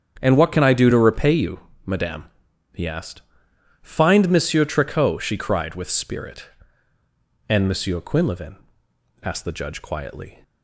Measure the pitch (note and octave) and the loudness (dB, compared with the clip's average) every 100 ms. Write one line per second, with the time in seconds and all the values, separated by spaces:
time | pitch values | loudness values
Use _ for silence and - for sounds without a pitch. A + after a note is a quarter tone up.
0 | _ - C3+ C3 E3 D#3+ C3+ B2 B2 A#2+ | _ -2 2 4 4 4 2 4 6 6
1 | A2+ A2 C#3+ E3 E2+ E2+ - - - F#2+ | 4 4 0 0 -2 -8 -18 -16 -8 -6
2 | E2+ D#2+ - _ _ _ _ - E2+ D#2+ | -6 -8 -16 _ _ _ _ -10 -8 -8
3 | - - _ _ _ _ _ _ - - | -12 -20 _ _ _ _ _ _ -10 0
4 | D#3+ G3+ F3+ F3 - D#3 D3 - C#3 - | 4 4 4 2 2 0 0 0 -2 0
5 | C3 - - G#2 - F#2 D#2+ F2+ F2 - | 0 -2 -6 -8 -2 -4 -4 -10 -6 -6
6 | - - C#2 - - _ _ _ _ _ | -4 -10 -10 -16 -20 _ _ _ _ _
7 | _ _ _ _ - G#2+ G2 F#2 - F2 | _ _ _ _ -2 0 0 -2 -4 -6
8 | - D3 E3+ F2 D#2+ F#2+ _ _ _ _ | -2 0 0 -4 -12 -18 _ _ _ _
9 | _ _ G2 - - E2 C#2+ D#2 - D#2 | _ _ -8 -6 -8 -8 -10 -10 -10 -10
10 | C#2 - - - _ _ | -10 -14 -18 -20 _ _